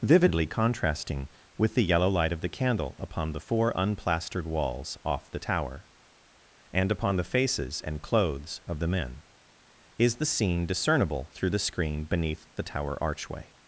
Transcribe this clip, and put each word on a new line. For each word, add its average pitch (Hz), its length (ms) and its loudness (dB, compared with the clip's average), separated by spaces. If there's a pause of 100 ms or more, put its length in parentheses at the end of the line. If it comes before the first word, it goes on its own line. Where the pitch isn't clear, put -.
Vividly 107 460 6
contrasting 78 800 -2 (280)
with 110 180 2
the 120 80 4
yellow 87 260 4
light 82 220 2
of 82 100 -4
the 87 80 -4
candle 113 480 -2
upon 80 360 -4
the 73 60 -4
four 113 380 0
unplastered 90 720 -2
walls 71 580 -4
off 73 240 -2
the - 120 -6
tower, 73 460 -4 (840)
and 95 180 2
upon 98 280 0
the 87 80 0
faces 123 580 -2
and 76 180 -4
clothes 78 640 0
of 80 140 -4
the 82 80 0
men, 73 360 -2 (760)
is 117 180 4
the 151 100 -4
scene 87 400 0
discernible 85 680 0
through - 160 0
the 101 100 0
screen 78 460 -2
beneath 80 500 -2
the - 80 -4
tower 73 400 -4
archway. 76 500 -6 (140)